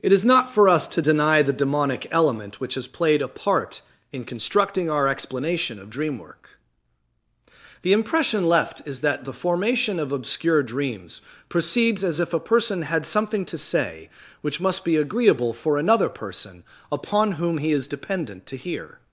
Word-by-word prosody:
It - - 0
is 195 +1 +5
not 255 0 +5
for 210 -5 +4
us 175 -4 +6
to 165 - +1
deny 155 0 +3
the 140 0 -1
demonic 140 -1 -2
element 115 -11 -1
which 130 0 -3
has 130 -2 -6
played 150 +2 0
a - - -2
part - - -3 0.3
in 125 - -8
constructing 165 - +1
our 145 -2 +1
explanation 135 0 -2
of 95 +2 -16
dream 145 +4 -4
work. - - -21 1.3
The 185 - +2
impression 220 - +2
left 170 0 +1
is 135 -3 -4
that 145 -4 -2
the 135 - -8
formation 195 - 0
of 145 -3 -4
obscure 150 +4 +1
dreams 120 -8 -5 0.3
proceeds 195 +5 +3
as 170 -4 +2
if 175 0 -3
a 165 - +1
person 225 -3 +1
had 160 +1 -2
something 210 -2 +2
to 165 - -2
say 80 - +1 0.3
which 150 +2 -3
must 190 0 +2
be 165 -1 +1
agreeable 150 - +1
for 145 +6 -2
another 220 +10 +2
person 95 -3 -8 0.3
upon 205 +8 -1
whom 170 -1 -3
he 155 +1 -1
is 140 -2 +1
dependent 145 - -7
to 135 - -5
hear. 180 - -9
155 Hz, 175 wpm, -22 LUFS, 135-190 Hz, 1.3 s, us